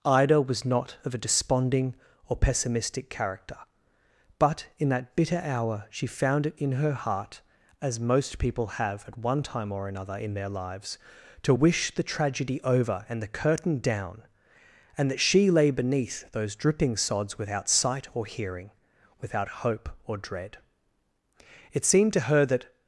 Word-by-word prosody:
Ida 140 +2 +6
was 130 -3 -2
not 125 -1 -1
of 140 - -4
a 125 - -4
desponding 130 +3 +2 0.3
or - - -2
pessimistic 120 -2 0
character, - - -6 0.8
but 150 +1 +3
in 150 -2 +2
that 125 -1 -2
bitter 170 +1 +2
hour 115 -7 -3
she 130 - -4
found 140 +5 +1
it 155 - -6
in 140 -2 -1
her 150 +3 +1
heart, 125 - -5 0.4
as 130 -5 -2
most 125 +3 +1
people 120 -2 -1
have 100 +1 -4
at - - -16
one 125 +5 -1
time 115 -6 -6
or 100 0 -5
another 95 0 -8
in 105 0 -6
their 100 0 -5
lives, 95 0 -8 0.5
to 135 - +5
wish 155 +7 +4
the 175 - -1
tragedy 140 -3 -2
over 120 -5 +1
and 115 -1 -5
the 110 - -6
curtain 155 - 0
down, 105 -7 -3 0.7
and 140 -2 +1
that 135 - -5
she 190 +1 +7
lay 155 -4 +6
beneath 130 -2 -2
those 105 -2 -4
dripping 150 0 +1
sods 100 0 -1
without 100 -2 -5
sight 130 +6 +4
or 115 -2 -4
hearing, 95 -2 -8 0.5
without - - -4
hope - - -4 0.2
or - - -5
dread. - - -10 1.2
It - - -2
seemed 205 +3 +7
to 190 - +3
her 145 -1 +5
that 125 -2 -1
125 Hz, 165 wpm, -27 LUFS, 110-145 Hz, 1.2 s, she